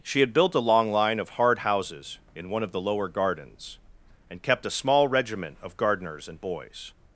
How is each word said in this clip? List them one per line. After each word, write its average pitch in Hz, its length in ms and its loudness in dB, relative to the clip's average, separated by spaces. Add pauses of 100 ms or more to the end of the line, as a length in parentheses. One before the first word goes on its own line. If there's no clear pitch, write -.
She - 180 0
had 120 120 4
built 175 220 4
a 147 40 6
long 113 320 4
line 107 280 2
of 92 120 -8
hard 120 280 4
houses 95 580 -2 (180)
in 87 140 -14
one 110 140 -4
of 98 80 -6
the 92 100 -4
lower 101 260 -2
gardens, 87 720 -4 (540)
and 92 100 -14
kept 127 240 0
a 101 60 -4
small 143 360 2
regiment 110 540 -2
of 92 160 -14
gardeners 90 500 -2
and 82 140 -14
boys. 82 520 -10 (220)